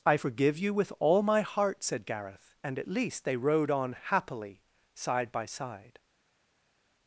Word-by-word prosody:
'I 150 Hz, -, +6 dB
forgive 145 Hz, 0 st, +2 dB
you 205 Hz, +2 st, 0 dB
with 205 Hz, -3 st, 0 dB
all 175 Hz, +7 st, +6 dB
my 215 Hz, 0 st, +4 dB
heart,' 205 Hz, -1 st, -1 dB
said 100 Hz, -, -1 dB
Gareth, 100 Hz, -1 st, -9 dB
and 135 Hz, -2 st, -5 dB
at -, -, -8 dB
least 235 Hz, 0 st, -2 dB
they 130 Hz, -, 0 dB
rode 150 Hz, +4 st, +2 dB
on 130 Hz, -3 st, 0 dB
happily 125 Hz, -, -3 dB, 0.3 s
side 125 Hz, -2 st, -2 dB
by 115 Hz, -1 st, -4 dB
side. 115 Hz, 0 st, -10 dB
140 Hz, 160 wpm, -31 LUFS, 120-190 Hz, 0.3 s, I